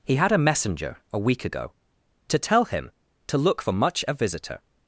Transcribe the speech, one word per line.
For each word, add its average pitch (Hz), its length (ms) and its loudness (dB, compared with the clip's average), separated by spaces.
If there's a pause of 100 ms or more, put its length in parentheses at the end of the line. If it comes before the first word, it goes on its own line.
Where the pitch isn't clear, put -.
He 139 120 2
had 175 160 4
a 214 60 6
messenger 104 600 0 (160)
a 107 60 -2
week 120 260 0
ago - 280 -6 (540)
to 156 120 2
tell 226 260 2
him 65 260 -6 (360)
to 147 100 0
look 151 240 2
for - 140 -2
much 117 340 0
a 147 60 -2
visitor. 98 480 -4 (260)